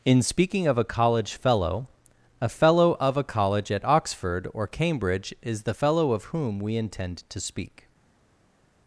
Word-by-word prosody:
In 130 -2 +6
speaking 180 - +1
of 140 -5 +3
a - - +4
college 115 -2 +1
fellow, 120 0 0 0.5
a - - -1
fellow 170 +1 +5
of 135 +1 +1
a 145 - +2
college 100 -4 -1
at 100 -2 -2
Oxford 90 - 0
or 110 -1 -4
Cambridge 110 - -2
is 110 -3 -6
the 115 - -2
fellow 150 +2 +2
of 110 - -3
whom 135 - -4
we 105 +3 -3
intend 90 -5 -6
to - - -9
speak. - - -9
115 Hz, 160 wpm, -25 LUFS, 100-145 Hz, 0.5 s, In